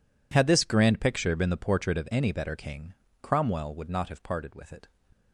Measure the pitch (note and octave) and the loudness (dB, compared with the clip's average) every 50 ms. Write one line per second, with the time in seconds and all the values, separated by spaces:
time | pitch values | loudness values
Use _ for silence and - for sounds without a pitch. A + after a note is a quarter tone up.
0 | _ _ _ _ _ _ - C#3 C3+ C#3 E3+ D#3+ - - - A2 A2 A2+ A2 - | _ _ _ _ _ _ 2 2 4 6 4 2 2 2 4 6 6 6 4 4
1 | - C3 - - - F#2 E2 D#2+ F#2 F2+ F2 D#2 - - G2 F2+ - G2 E2+ E2 | 0 -2 -2 0 0 0 0 2 2 0 0 -2 0 0 0 2 2 0 -2 -2
2 | D2+ - A2 B2+ C#3+ G2 - E2+ D2+ D#2 D#2 - - D#2+ C#2+ C#2+ D#2 F2+ - _ | -2 -2 -2 -2 0 0 -2 -2 -4 -6 -6 -8 -8 -12 -10 -10 -12 -16 -18 _
3 | _ _ _ _ - - C#3 D3 D#3 A#2+ F2+ D#2+ D2+ D2+ D2+ D#2+ D#2+ E2 F2+ F2+ | _ _ _ _ -4 -2 0 0 2 0 -2 -2 -4 -6 -8 -10 -8 -4 -4 -4
4 | F2 - - - _ - F2+ E2+ D2+ C#2 - - - - D#2+ D#2+ - _ _ _ | -4 -4 -8 -16 _ -6 -4 -4 -4 -10 -16 -18 -18 -18 -18 -20 -20 _ _ _
5 | _ _ _ _ _ _ | _ _ _ _ _ _